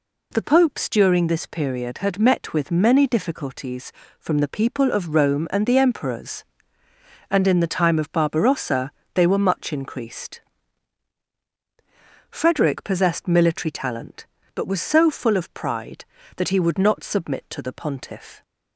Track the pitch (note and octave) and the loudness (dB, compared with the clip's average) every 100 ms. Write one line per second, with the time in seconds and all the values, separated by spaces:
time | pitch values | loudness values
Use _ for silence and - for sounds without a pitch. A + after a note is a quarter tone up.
0 | _ _ _ - - D#4+ E4 - - G#3+ | _ _ _ -4 2 4 4 0 -4 2
1 | F#3+ F3+ E3+ E3 - - C#3+ B2+ B2 B2+ | 4 4 2 -2 -4 -4 -4 -2 -6 -4
2 | G3 F#3+ A3+ C4 - D#3 C#3 E3+ G#3+ C4 | -6 2 2 2 -2 -4 0 2 4 4
3 | C#4 A3+ - - C3+ - C3 B2+ - _ | 4 2 -2 -6 -8 -8 -8 -8 -10 _
4 | - _ - D3 C#3+ - A3+ - C4+ G#3 | -20 _ -2 0 0 0 -2 2 0 0
5 | E3+ D3+ C#3+ C#3+ D#3+ G3+ G#3+ B3+ C4+ - | 0 2 2 0 -2 0 2 4 2 0
6 | C#3 A#2 - - _ _ _ _ _ _ | -4 -6 -10 -16 _ _ _ _ _ _
7 | _ - _ G3 F#3+ F3+ E3+ - E3+ D#3+ | _ -20 _ 0 4 2 0 0 2 2
8 | D3+ E3 D3+ D#3 A3 C#4 - C3 C3+ _ | 0 -2 0 2 2 0 -2 -2 -4 _
9 | _ - F3 G3 G3 - - C#3+ C3+ - | _ 2 2 4 2 0 -6 -8 -6 -10
10 | A#2 - - - _ _ _ _ _ _ | -10 -12 -16 -18 _ _ _ _ _ _
11 | _ _ _ _ _ _ _ _ _ _ | _ _ _ _ _ _ _ _ _ _
12 | _ _ _ - E4+ D#4+ E3+ - - F#3 | _ _ _ 0 0 4 2 0 -4 0
13 | F3+ - - E3+ E3+ - D#3+ - B2+ A2+ | 0 0 0 4 4 0 -6 -6 -6 -6
14 | B2 - - _ _ - E3+ F#3 - D#4 | -10 -18 -20 _ _ -8 -6 -6 2 4
15 | E4 - A#3 G3 F3 - D3 A#2 A#2+ - | 4 2 0 0 -4 -8 -6 -6 -8 -16
16 | - _ - - F3+ F#3+ E3+ E3 G3+ - | -18 _ -20 -6 -2 0 0 2 2 0
17 | - G3 E3 C#3 _ - B2+ - D#3 C3+ | -4 -6 -4 -8 _ -10 -8 -6 -8 -6
18 | - G#2 - - _ _ _ | -10 -16 -16 -20 _ _ _